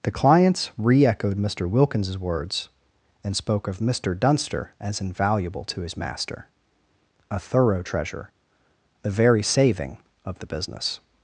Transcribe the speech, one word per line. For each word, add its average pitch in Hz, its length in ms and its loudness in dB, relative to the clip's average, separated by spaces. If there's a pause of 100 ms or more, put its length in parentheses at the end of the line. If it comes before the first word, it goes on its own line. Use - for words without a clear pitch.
The 110 80 0
clients 175 680 4
re 123 260 6
echoed 101 320 0
Mister 101 300 -2
Wilkins's 101 500 0
words, 87 520 -6 (540)
and 101 120 -4
spoke - 320 -2
of 95 120 -6
Mister 110 360 -2
Dunster 131 640 0
as 101 200 -6
invaluable 95 680 -2
to - 140 -8
his 85 160 -8
master; - 520 -10 (840)
a 101 80 -4
thorough 107 440 2
treasure, - 520 -6 (680)
the 104 80 -2
very 113 320 4
saving 92 560 0 (260)
of 92 160 -8
the - 60 -12
business. - 520 -8 (240)